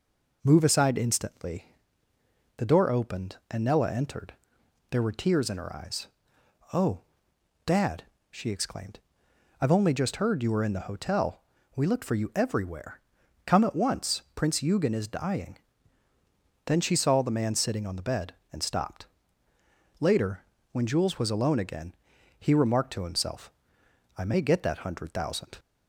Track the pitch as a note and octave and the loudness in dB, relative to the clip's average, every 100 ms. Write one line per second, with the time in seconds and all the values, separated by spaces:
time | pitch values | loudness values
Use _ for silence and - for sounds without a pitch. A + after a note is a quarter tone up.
0 | _ _ _ _ C3+ D#3+ D#3 - C#3 A#2+ | _ _ _ _ 6 6 6 4 4 2
1 | A#2+ - - _ F2+ E2 - _ _ _ | 0 -2 -4 _ -8 -8 -12 _ _ _
2 | _ _ _ _ _ - A#2 E3 G3 B2 | _ _ _ _ _ -8 4 4 4 0
3 | A#2 F#2 F#2 - _ A2+ A#2 D#3 G#2+ A2 | -2 -6 -8 -12 _ -2 2 2 2 -2
4 | C#3+ - - - _ _ _ _ _ B2 | -4 -6 -14 -20 _ _ _ _ _ 0
5 | A2+ G#2+ F#3 E3+ A2+ F#2+ E2+ D2+ E2 - | 0 -2 0 2 0 -4 -8 -10 -10 -10
6 | - _ _ _ _ _ - E3+ F#3 F2 | -12 _ _ _ _ _ -6 0 0 -2
7 | _ _ _ _ _ _ - F#3+ E3+ D#2+ | _ _ _ _ _ _ 0 2 2 -4
8 | - _ _ - A#2 G2 - G2+ G2 - | -14 _ _ -8 -6 -4 -6 -8 -14 -18
9 | _ _ _ _ _ _ C3+ F3+ F#3+ C3+ | _ _ _ _ _ _ 2 4 4 2
10 | B2+ - G#3+ F3 A#2 A2 A2 F#2+ - G2+ | 0 0 0 0 0 2 0 -2 -6 -8
11 | - G3 E2 - _ _ _ - D3+ B3 | -2 0 -2 -6 _ _ _ -2 0 0
12 | - A2+ G#2 - B3+ B2 F2+ D#2+ - - | -2 -2 0 0 0 -2 -4 -8 -12 -18
13 | _ _ _ _ - F#3 A3+ D#3+ A#3+ C3+ | _ _ _ _ 4 6 6 2 0 0
14 | - - _ - D#3 - C#3+ G3 C#3 A2 | -4 -6 _ -2 -2 0 0 2 0 -2
15 | G#2+ - F3 F3 E2+ - _ _ _ _ | -4 -6 -4 -4 -6 -16 _ _ _ _
16 | _ _ _ _ _ _ - D#3+ - E3+ | _ _ _ _ _ _ 0 0 2 0
17 | - C3+ B2+ A2+ A2 G#2+ - G#2+ G2+ F#2 | 4 2 2 0 0 -2 -2 -4 -6 -6
18 | F#2 A#2+ F2 _ _ D#2+ - F#2+ - - | -4 -4 -6 _ _ -8 -4 -4 -6 -10
19 | - _ _ _ _ _ _ _ _ _ | -20 _ _ _ _ _ _ _ _ _
20 | D#3 G#3 G2 G2 _ _ _ B2+ A#2 D3 | 2 2 0 -4 _ _ _ -4 0 0
21 | F#3+ - A#2 G#2+ C3+ C3+ F#2 D#2+ E2+ - | 0 -2 -2 0 0 0 -2 -8 -12 -16
22 | _ _ _ _ - D3 B2 A#2+ B2+ - | _ _ _ _ 2 4 6 2 0 -6
23 | F2 - E2 - - _ _ _ _ _ | -6 -4 -4 -6 -16 _ _ _ _ _
24 | _ - F#2+ F3+ C#3+ F3+ F2 D2+ F#2+ E2 | _ -6 0 0 2 2 2 -4 -8 -8
25 | - - D#2+ - - - _ _ | -8 -6 -6 -6 -12 -20 _ _